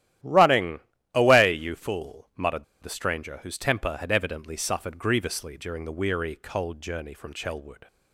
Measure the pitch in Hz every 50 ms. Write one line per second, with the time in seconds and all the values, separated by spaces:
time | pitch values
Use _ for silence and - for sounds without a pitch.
0 | _ _ _ _ - 131 147 185 175 151 135 117 92 85 78 - _ _ _ _
1 | _ _ - 123 120 123 131 120 107 92 85 78 80 85 82 - - 117 104 87
2 | 78 - - 80 - _ _ - 90 85 80 73 73 _ _ _ - - - -
3 | - 92 82 80 78 80 69 - - 90 - - - 139 131 110 - 87 76 73
4 | 87 85 104 110 107 87 82 78 76 78 80 - - - 98 87 - 92 78 85
5 | - 107 123 120 - - - - - 82 71 - - 90 85 82 80 80 78 82
6 | 98 98 92 85 85 80 73 - - - - 101 90 85 85 76 - 87 85 82
7 | 76 73 71 - - 73 - - - 90 82 76 69 71 69 _ - - _ _
8 | _ _